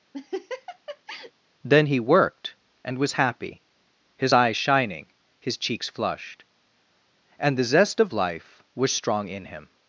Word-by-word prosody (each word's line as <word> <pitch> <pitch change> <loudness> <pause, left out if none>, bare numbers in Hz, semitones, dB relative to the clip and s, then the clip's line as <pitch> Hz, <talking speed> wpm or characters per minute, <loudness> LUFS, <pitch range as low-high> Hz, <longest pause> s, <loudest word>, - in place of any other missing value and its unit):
Then 150 +1 +6
he 140 -3 0
worked 115 - +2 0.3
and 125 0 -7
was 140 0 -1
happy, 130 -4 -2 0.6
his 130 0 +1
eyes 120 -4 +5
shining, 135 -5 0 0.3
his - - -5
cheeks - - -4
flushed. - - -7 0.9
And 140 -2 0
the 130 - +2
zest 195 - +3
of 220 -4 +3
life 85 -3 -5
was 135 +2 0
strong 105 -6 -2
in 95 0 -11
him. - - -16
130 Hz, 130 wpm, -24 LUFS, 115-145 Hz, 0.9 s, Then